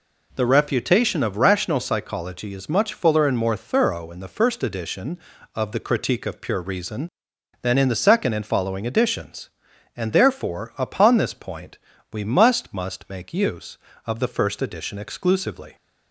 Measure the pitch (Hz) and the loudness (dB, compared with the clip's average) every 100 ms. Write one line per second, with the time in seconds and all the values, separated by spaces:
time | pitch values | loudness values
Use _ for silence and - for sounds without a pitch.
0 | _ _ _ - 123 139 147 131 - 196 | _ _ _ -2 4 4 4 -2 4 2
1 | 240 165 113 98 139 202 - 139 - 110 | 4 0 -2 2 4 4 0 -2 0 -4
2 | - 98 87 90 104 98 - 160 - - | -2 -6 -6 -8 -8 -8 -2 -2 -2 2
3 | 165 156 147 123 117 107 - 269 165 85 | 4 4 2 2 0 -2 -2 0 0 -2
4 | 82 87 95 - 240 - 117 95 82 - | -8 -10 -12 0 0 0 -4 -4 -6 -6
5 | 107 175 - - - - 107 110 - 117 | -6 -8 -12 -20 -12 -4 -4 -4 -2 -2
6 | - 120 107 - - 101 87 92 87 110 | 0 -2 -4 -8 -4 -4 -4 -6 -6 -8
7 | 170 _ _ _ _ _ 123 127 131 117 | -8 _ _ _ _ _ 0 2 2 2
8 | - 226 127 107 107 110 95 95 110 139 | 4 4 2 -2 -2 -2 -2 -4 -2 0
9 | 233 - 95 - - _ _ _ _ - | 0 -2 -8 -16 -18 _ _ _ _ -6
10 | 113 147 262 - 101 87 113 - 131 - | 0 4 4 2 -6 -4 -8 -6 -6 4
11 | 214 240 - - - 82 87 - _ _ | 6 6 2 -4 -10 -10 -12 -18 _ _
12 | _ 107 104 143 233 247 - 98 92 - | _ -6 0 6 4 4 -6 -6 -6 -8
13 | - 95 87 175 190 87 - - _ - | -12 -12 -6 -2 -2 -2 -14 -20 _ -12
14 | - 113 123 - 104 - 127 82 - 101 | -6 -2 -2 0 0 0 -6 -6 -8 -8
15 | 104 - 180 190 107 82 78 - _ _ | -10 -2 0 0 -2 -8 -16 -18 _ _
16 | _ | _